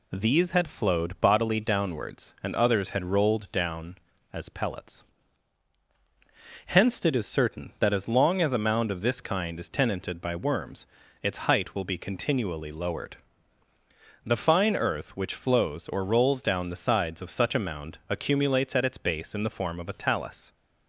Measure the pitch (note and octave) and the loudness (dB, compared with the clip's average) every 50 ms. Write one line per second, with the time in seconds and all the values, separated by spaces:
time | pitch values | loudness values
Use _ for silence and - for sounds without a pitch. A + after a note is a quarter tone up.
0 | _ _ - F#2+ G2+ A2+ C3+ D#3+ F3+ E3+ - F3+ F3 - - - A#2 G2+ F2+ E2 | _ _ -6 0 2 4 4 4 2 4 2 0 0 0 -4 0 2 2 4 2
1 | E2+ F2 F2+ _ - G2+ G#2 A2 A#2 A2+ A2 A2 G#2+ G#2+ G#2 G2 G2+ F#2+ E2 D2 | 0 -2 0 _ 6 6 6 6 4 2 0 -2 0 0 0 0 0 -2 -4 -6
2 | A1+ G1+ - - - - _ _ - G2+ - - A#2 B2 A#2+ G2+ F#2+ - - G2 | -6 -8 -10 -12 -16 -16 _ _ -6 -4 2 2 4 4 4 2 0 0 -2 -4
3 | F2+ F2+ F#2+ G2+ G#2 G#2+ A2 G#2+ G2 - - F#2 F2 E2+ E2 E2 D#2+ E2+ F#2 - | -2 2 2 4 4 4 2 0 -2 -2 -2 0 0 0 -2 -6 -8 -10 -12 -16
4 | _ _ _ _ _ _ - E2 D#2 - _ - G#2+ F2+ F2 - - - - - | _ _ _ _ _ _ -8 -8 -8 -8 _ -4 -4 -4 -4 -6 -12 -14 -18 -18
5 | _ _ _ _ _ _ _ _ _ _ _ _ _ _ _ _ _ _ _ _ | _ _ _ _ _ _ _ _ _ _ _ _ _ _ _ _ _ _ _ _
6 | _ _ _ _ _ _ _ - - - - - - - - F#3 A3+ B3+ - - | _ _ _ _ _ _ _ -20 -20 -20 -20 -18 -12 4 6 6 6 6 2 2
7 | - E3 C#3 B2 G#2 - - - B2+ A2+ - - C#2+ F#2 - _ G#2+ G#2 G2+ G2 | 0 2 2 2 -2 0 2 2 2 2 0 -4 -14 -14 -2 _ 2 2 2 2
8 | - - A#2 B2+ C#3 D#3+ F#3+ F#3+ F3 C#3+ B2+ A2+ G#2+ A2 A2 A#2 A2+ G#2+ G2 F2+ | 0 2 4 4 4 4 4 2 2 2 2 2 2 2 2 2 0 0 -2 -2
9 | F#2 A#2+ B2 - - - G2+ F#2+ F2 E2+ E2+ E2 F2 - - - C3+ A#2 G2+ F2+ | -2 -2 -2 -2 -6 -4 -2 -2 -2 -4 -6 -8 -10 -6 -2 0 0 0 0 -2
10 | - - F2 F2 - F2 F2 F2 G#2+ C#3+ C#3 F#2+ C#2 - - - - _ _ - | -4 -6 -8 -4 -4 -6 -6 -2 -2 -2 -2 -2 -4 -8 -12 -14 -16 _ _ -20
11 | - - _ _ - G#2 - - - - C#3 G#2+ F#2 - - G2+ F#2+ F2 F2 E2+ | -20 -20 _ _ -6 -4 -4 -2 2 2 2 2 0 -4 -4 -6 -4 -4 -4 -6
12 | - - G2 F2+ - - C#3+ C3 A2+ F#2+ E2 D#2+ D2+ D#2 D2+ D#2+ E2+ F2 E2+ C#2 | -4 -8 -6 -4 -2 0 0 0 0 -2 -2 -4 -6 -8 -6 -4 -4 -4 -4 -4
13 | G#1 - - - _ _ _ _ _ _ _ _ _ _ _ _ _ _ _ _ | -8 -10 -14 -20 _ _ _ _ _ _ _ _ _ _ _ _ _ _ _ _
14 | - - - _ _ G#2+ A#2 - - - D#3+ F3+ G3+ A3 G3+ - A#2+ G2+ D#2+ D2 | -20 -20 -20 _ _ 0 0 2 4 4 4 4 4 2 0 0 0 -2 -2 -4
15 | - - - G2+ F#2+ - - - - C3 B2+ A#2+ G2+ D#2+ D2 E2 - - - F#2+ | -8 -10 -6 -6 -6 -6 -6 -4 0 2 2 2 2 0 -4 -8 -8 -4 -4 -4
16 | F#2+ F#2+ A2 A#2 B2+ C3+ C#3 B2 - A2 F#2+ F2+ F2+ F2 F2+ - - - A#2 G#2 | 0 2 2 2 4 2 0 0 0 0 0 0 -2 -4 -4 -2 0 2 2 2
17 | F2 E2 D#2+ - F#2+ - - - A#2+ - - B2+ G#2 F2 D#2 D2 D2 D#2 - - | 0 -2 -4 -8 -8 -6 0 0 2 2 2 -2 -2 -2 -6 -6 -8 -10 -12 -14
18 | _ _ G#2 - - - C#3+ C#3+ C#3+ C#3 C3+ C3 C3+ - - C3 B2 B2+ - - | _ _ -6 -4 0 0 2 2 2 2 2 0 0 0 0 0 0 0 -4 -2
19 | _ F#2+ E2 D#2 D2+ - - G#2 G#2+ A2 - - G2 E2+ E2+ F2 F2 F#2+ - - | _ -2 -2 -2 -6 -6 -6 -4 -4 -4 -2 -2 -4 -4 -4 -4 -6 -8 -8 -4
20 | - C3+ A#2+ F#2+ B1 - - - - - _ _ _ _ _ _ _ | 0 0 0 0 -2 -8 -12 -14 -16 -16 _ _ _ _ _ _ _